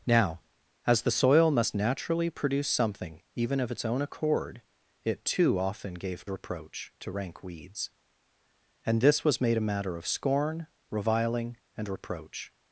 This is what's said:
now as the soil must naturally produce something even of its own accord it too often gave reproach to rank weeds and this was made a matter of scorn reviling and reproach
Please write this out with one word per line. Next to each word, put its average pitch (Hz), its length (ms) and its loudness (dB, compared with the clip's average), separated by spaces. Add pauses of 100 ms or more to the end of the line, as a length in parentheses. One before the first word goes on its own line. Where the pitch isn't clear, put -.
now 104 360 4 (440)
as 123 180 4
the 120 80 2
soil 156 400 6
must 123 240 0
naturally 151 540 0
produce 139 380 -2
something 92 540 -2 (140)
even 120 240 0
of 120 120 -2
its 120 140 -6
own 120 160 0
accord 135 600 -2 (420)
it 110 220 -2
too 131 340 2
often 95 340 -4
gave 90 360 -6
reproach - 720 -8
to - 100 -6
rank 98 340 -6
weeds 85 480 -10 (920)
and 113 160 4
this 143 220 6
was 143 180 2
made 117 160 2
a 110 40 2
matter 101 360 -2
of 85 100 -8
scorn 151 600 -2 (240)
reviling 117 680 0 (200)
and 107 120 -4
reproach - 640 -8 (180)